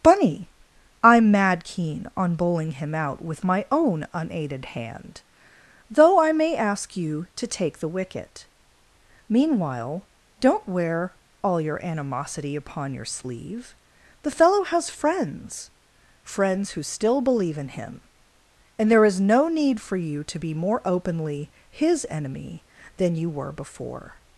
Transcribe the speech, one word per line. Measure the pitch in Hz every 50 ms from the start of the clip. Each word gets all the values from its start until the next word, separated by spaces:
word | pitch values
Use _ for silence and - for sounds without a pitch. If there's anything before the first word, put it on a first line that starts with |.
| -
Bunny, | 311 370 415 330 185 147 - 180 - _ _ - _ _ _ _ _ _ _ -
I'm | 233 233 233 226 214
mad | 202 196 196 190 185 170 -
keen | - - - 170 156 147 - - - _
on | - 190 175 170
bowling | 156 175 175 175 165 156 160
him | 147 131 156 147 156
out | 160 156 139 - - -
with | 165 160 - -
my | 185 185 185 - -
own | - 311 339 262 175 156 - - -
unaided | 170 165 - - 165 151 143 143 131 135
hand, | - - - 117 110 - - - - - - _ _ _ _ _ - - - - _ - _ _ _
though | 220 294 311 339 381 349
I | 311 311
may | 320 311 311 330 330
ask | - 226 208 202 - - - -
you | 190 170 156 151 151 175 - _
to | - 247
take | 233 - - 185 151 - -
the | - 156
wicket. | 170 185 185 185 - 113 - - _ - - _ _ _ _ _ _ _ _ _ _ _ _ _ - - _
Meanwhile, | _ 208 240 294 330 294 202 170 143 127 120 117 127 151 185 - _ _ _ _ _ _ _
don't | - 262 339 415 - 208
wear | 180 180 170 165 165 165 175 185 - _ _ _ _ _ -
all | 202 180 165
your | 156 156 151 - -
animosity | 180 160 156 143 139 127 127 143 - - - 143 143 143
upon | 147 139 - - 160 143 139 131
your | 123 113
sleeve; | - - - - 127 123 117 123 - 196 240 247 - - _ _ _ _ _ _ - _ _ -
the | 302
fellow | - - 330 349 392 415 370
has | - 339 339 - -
friends | - - - - - - 254 147 123 - - - - - - - _ _ _ _ _ _ _ _ _ _ _
friends | - - - 196 190 185 196 202 -
who | - 165 143
still | - - - - 220 247 277
believe | 247 262 254 226 185 170 147
in | 151 139
him; | 127 - - 104 - - - _ _ _ _ _ _ _ _ _ _ _ _ _ _ _ -
and | 220 220
there | 226 220 214
is | 214 185 185
no | 196 202 220 254 302 339
need | 330 320 294 277 254 214
for | - - 196
you | 185 170 156 147 147 151
to | - - 160
be | 156 165 156
more | 160 170 196 220 - -
openly | 196 180 180 - 190 165 165 156 151 147 143 151 - _ _ _ _
his | - - 302 330 349 277 - -
enemy | - 156 147 135 135 143 139 - 170 156 _ _ _ - - - _ -
than | 185 175 170
you | 160 165 170
were | 151 143 135 143
before." | 151 143 139 - - - 135 123 123 - - - - - _ _ _